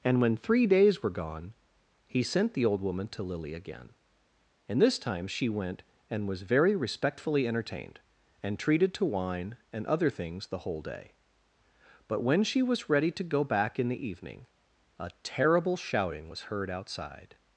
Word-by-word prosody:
And 125 0 +4
when 115 -2 +4
three 235 - +4
days 195 -1 +6
were - - 0
gone, 85 +2 -8 0.5
he 125 - +1
sent 205 - +1
the 125 - +1
old 100 -3 +2
woman 95 +1 -3
to 115 -2 -7
Lily 85 -5 -7
again. - - -12 0.8
And - - 0
this - - +6
time 85 +2 -5
she 125 +5 -1
went 100 -4 -5 0.3
and 105 -2 -3
was 95 -1 -5
very 140 - +5
respectfully 140 -5 0
entertained, 115 -1 -5 0.4
and 100 0 -4
treated 175 +5 +3
to - - 0
wine 90 +2 -3 0.2
and 110 -1 -6
other 155 0 +2
things 90 -4 -6
the 95 - -6
whole 80 -3 -6
day. - - -11 1.0
But - - -2
when 145 +11 +4
she 240 +5 +2
was 245 -9 0
ready 150 +3 +4
to 195 - -5
go 145 -4 +1
back 105 -5 0
in 125 -2 +1
the 125 - -4
evening, - - -11 0.5
a - - -8
terrible 175 +3 +3
shouting 85 - -3
was 80 - -10
heard 100 -2 -5
outside. 90 +1 -9
115 Hz, 175 wpm, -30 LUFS, 95-155 Hz, 1.0 s, days